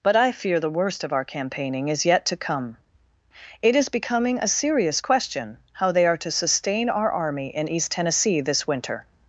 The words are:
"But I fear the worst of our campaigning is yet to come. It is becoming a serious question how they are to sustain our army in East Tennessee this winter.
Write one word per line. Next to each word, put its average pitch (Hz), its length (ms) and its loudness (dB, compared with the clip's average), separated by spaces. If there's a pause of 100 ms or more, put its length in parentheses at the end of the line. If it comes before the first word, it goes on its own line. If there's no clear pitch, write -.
"But 208 120 4
I 247 160 6
fear 180 280 0
the 156 100 -2
worst 180 340 -2
of 147 100 -4
our 135 100 0
campaigning 135 640 -6
is 151 160 -2
yet 170 200 4
to - 100 -2
come. 127 420 -6 (840)
It 240 140 4
is 277 140 4
becoming 240 500 0
a 220 80 0
serious 247 520 0
question 139 600 -2 (160)
how 190 180 0
they 175 140 6
are 170 120 4
to 165 140 -6
sustain 214 560 0
our 214 240 0
army 143 420 -2
in 156 140 -2
East 165 240 -2
Tennessee 170 480 0
this 139 260 -2
winter. - 400 -4 (220)